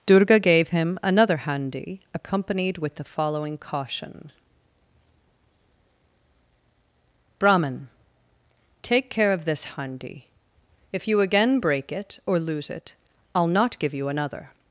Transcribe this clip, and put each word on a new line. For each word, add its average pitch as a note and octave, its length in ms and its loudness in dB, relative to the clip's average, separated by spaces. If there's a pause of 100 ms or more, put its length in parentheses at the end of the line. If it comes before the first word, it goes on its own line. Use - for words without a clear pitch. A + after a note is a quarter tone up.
Durga G3 340 8
gave E3+ 300 4
him E3+ 340 0
another F#3+ 340 4
handi, C#3 640 -6 (120)
accompanied F#3 640 -4
with D3+ 180 -6
the D3+ 80 -12
following D3+ 540 -4
caution - 720 -10 (3000)
"Brahman, C#3+ 500 2 (920)
take B3+ 280 0
care G#3 240 2
of E3+ 120 -4
this D#3 180 -2 (120)
handi; C3 540 -10 (640)
if - 160 -6
you G#3+ 140 2
again G#3 380 4
break D3 320 0
it F#3 340 -10
or F#3 140 0
lose D#3+ 300 -4
it, - 260 -12 (380)
I'll E3+ 140 2
not G3+ 320 0
give C#3 140 -2
you C#3 140 -4
another." C#3+ 440 -6 (180)